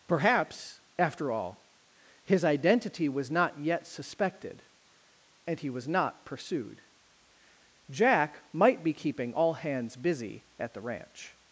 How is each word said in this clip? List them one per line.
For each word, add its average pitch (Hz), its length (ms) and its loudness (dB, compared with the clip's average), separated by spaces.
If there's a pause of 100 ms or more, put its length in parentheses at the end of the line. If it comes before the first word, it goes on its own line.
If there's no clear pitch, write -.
Perhaps, 180 720 2 (160)
after 156 340 0
all, 104 380 -4 (540)
his 180 200 4
identity 165 640 2
was 131 200 -2
not 160 300 2
yet 160 260 -2
suspected - 760 -6 (840)
and 165 100 -2
he 147 120 -6
was 123 180 -6
not 160 360 -2
pursued. 113 580 -8 (1080)
Jack 160 640 2
might 175 320 4
be 160 100 0
keeping 123 400 -4
all 165 220 2
hands 131 420 -6
busy 123 480 -4 (160)
at 117 140 -6
the 104 80 -10
ranch. - 560 -12 (140)